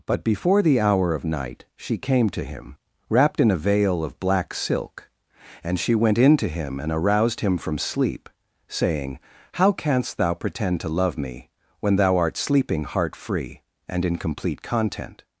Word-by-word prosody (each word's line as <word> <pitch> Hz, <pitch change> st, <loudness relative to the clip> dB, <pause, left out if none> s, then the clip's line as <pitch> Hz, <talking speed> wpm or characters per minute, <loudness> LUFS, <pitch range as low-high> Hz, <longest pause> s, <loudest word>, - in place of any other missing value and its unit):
But -, -, -1 dB
before 175 Hz, -, +3 dB
the 150 Hz, -9 st, +4 dB
hour 95 Hz, -5 st, +2 dB
of 80 Hz, -, -5 dB
night 75 Hz, -7 st, -5 dB
she -, -, -4 dB
came 130 Hz, -4 st, +2 dB
to -, -, -5 dB
him, -, -, -12 dB, 0.3 s
wrapped 135 Hz, +7 st, +4 dB
in 110 Hz, -, +6 dB
a 95 Hz, -, +1 dB
veil 100 Hz, -1 st, +1 dB
of 80 Hz, -, -7 dB
black 95 Hz, -1 st, 0 dB
silk, -, -, -4 dB, 0.6 s
and 85 Hz, +1 st, -2 dB
she 115 Hz, -, +2 dB
went 110 Hz, -1 st, +3 dB
in 140 Hz, +5 st, +7 dB
to 110 Hz, -, -2 dB
him 75 Hz, -5 st, -5 dB
and 80 Hz, +3 st, -4 dB
aroused 105 Hz, +8 st, +1 dB
him 95 Hz, -4 st, +1 dB
from 80 Hz, -2 st, -4 dB
sleep, -, -, -2 dB, 0.4 s
saying, 70 Hz, -5 st, -2 dB, 0.3 s
"How 190 Hz, +3 st, +5 dB
canst 145 Hz, -9 st, -1 dB
thou 85 Hz, -1 st, +2 dB
pretend 90 Hz, 0 st, -3 dB
to -, -, -4 dB
love 90 Hz, +2 st, 0 dB
me, 65 Hz, -4 st, -8 dB, 0.3 s
when 100 Hz, -2 st, +2 dB
thou 95 Hz, -2 st, +4 dB
art 85 Hz, -2 st, 0 dB
sleeping 135 Hz, -, +1 dB
heart -, -, -2 dB
free -, -, -6 dB, 0.3 s
and 90 Hz, -1 st, -2 dB
in 85 Hz, -1 st, -1 dB
complete 80 Hz, -3 st, -4 dB
content?" 110 Hz, -5 st, -4 dB
95 Hz, 180 wpm, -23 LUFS, 80-115 Hz, 0.6 s, in